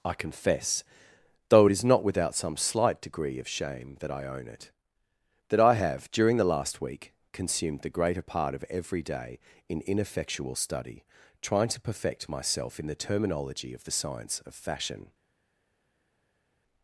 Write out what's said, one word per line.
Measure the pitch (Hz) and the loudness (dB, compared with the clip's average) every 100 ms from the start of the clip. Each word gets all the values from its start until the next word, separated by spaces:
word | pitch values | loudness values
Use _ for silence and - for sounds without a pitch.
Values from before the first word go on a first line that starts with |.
I | 85 | -4
confess | 82 80 - 98 76 - - - - - _ _ _ _ | -4 -8 -2 0 2 0 -4 -6 -20 -20 _ _ _ _
(though | 110 | 8
it | 101 | 10
is | 98 | 6
not | 123 123 | 6 6
without | 101 92 82 | 4 0 0
some | - 90 | -2 -4
slight | 78 - 113 113 - | -2 -2 2 2 0
degree | - 82 73 64 | -8 -6 -4 -4
of | 64 | -8
shame | - 76 65 65 67 | -6 -6 -8 -14 -10
that | 73 | -8
I | 69 | -6
own | 67 65 60 | -8 -10 -12
it), | 57 - _ _ _ _ _ _ _ _ | -16 -20 _ _ _ _ _ _ _ _
that | 107 | 8
I | 113 | 8
have, | 113 87 69 - | 8 2 -2 -4
during | - 110 120 | 4 6 6
the | 90 | 4
last | 76 69 - | 2 -2 -6
week, | 65 71 - _ _ | -8 -8 -16 _ _
consumed | - 90 - 82 71 | -8 -4 -2 -2 -4
the | 80 90 | -4 0
greater | 85 90 | 0 0
part | - 85 73 | -4 -2 -2
of | 67 - | -4 -6
every | 90 85 90 | -6 -4 -6
day | 80 69 60 62 - - _ | -4 -8 -8 -14 -20 -20 _
in | 82 | -6
ineffectual | 82 101 101 - 78 - 67 | -2 -2 -2 -4 -6 -6 -6
study, | 64 - 73 60 55 _ _ - _ | -6 -4 -6 -8 -14 _ _ -20 _
trying | - 101 113 | 0 2 2
to | - | -2
perfect | - 107 90 - - | -6 -4 -4 -6 -8
myself | 71 - - 60 - | -6 -2 -4 -4 -8
in | |
the | 76 73 | -8 -8
terminology | - 104 104 78 67 65 62 | -2 0 0 -2 -4 -8 -10
of | 62 | -12
the | - - | -6 -4
science | 76 62 55 - | -4 -8 -8 -10
of | - | -10
Fashion. | - - 71 - 52 50 _ _ _ _ _ _ _ _ _ _ _ _ _ _ _ _ _ | -12 -8 -6 -6 -8 -14 _ _ _ _ _ _ _ _ _ _ _ _ _ _ _ _ _